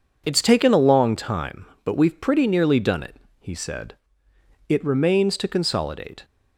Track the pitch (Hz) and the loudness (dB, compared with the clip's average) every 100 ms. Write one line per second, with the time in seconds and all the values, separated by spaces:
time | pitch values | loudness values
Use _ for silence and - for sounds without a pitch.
0 | _ _ 160 147 - 233 262 196 135 135 | _ _ -4 -2 2 4 4 4 6 4
1 | 120 107 - 95 69 - - _ - - | 4 -2 -4 -6 -6 -12 -20 _ -6 0
2 | 160 - - 294 247 180 160 135 98 85 | 0 0 -2 0 2 2 2 2 0 -4
3 | 67 - _ _ - 85 - 65 57 - | -8 -18 _ _ -14 -10 -10 -10 -12 -18
4 | _ _ _ _ _ _ _ 147 147 135 | _ _ _ _ _ _ _ -2 0 0
5 | 165 190 196 - 190 185 170 101 73 76 | 2 2 0 -2 -4 -4 -2 -4 -6 -8
6 | - - - _ _ | -14 -18 -20 _ _